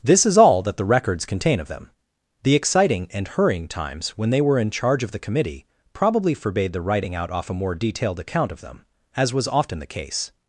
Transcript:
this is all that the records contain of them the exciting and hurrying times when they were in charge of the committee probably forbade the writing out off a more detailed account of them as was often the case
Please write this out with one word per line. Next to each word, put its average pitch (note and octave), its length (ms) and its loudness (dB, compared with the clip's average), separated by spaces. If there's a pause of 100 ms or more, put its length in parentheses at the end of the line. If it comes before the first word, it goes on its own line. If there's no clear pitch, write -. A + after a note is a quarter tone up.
this D#3+ 220 6
is G3 120 4
all C3 260 8
that G2+ 140 -4
the G2+ 80 -2
records G2+ 400 2
contain G#2+ 340 0
of D2+ 100 -10
them - 240 -12 (520)
the C3+ 120 4
exciting A#2+ 560 2
and G2+ 160 -4
hurrying G2 400 0
times D2+ 440 -8
when A2 180 -2
they C3 100 2
were C#3+ 180 4
in A2 140 0
charge B2+ 320 0
of G#2 80 -6
the G#2+ 80 -8
committee F#2+ 460 -4 (260)
probably G3 420 0
forbade G2 380 -2
the F2+ 80 -4
writing F#2 340 -2
out E2+ 160 -6
off F2 200 -6
a G2 40 -4
more F#2 220 -2
detailed G2+ 420 -2
account G2 360 -4
of - 80 -16
them - 240 -18 (320)
as B2+ 160 0
was B2+ 140 -2
often B2+ 320 -2
the D2 60 -10
case - 460 -8 (160)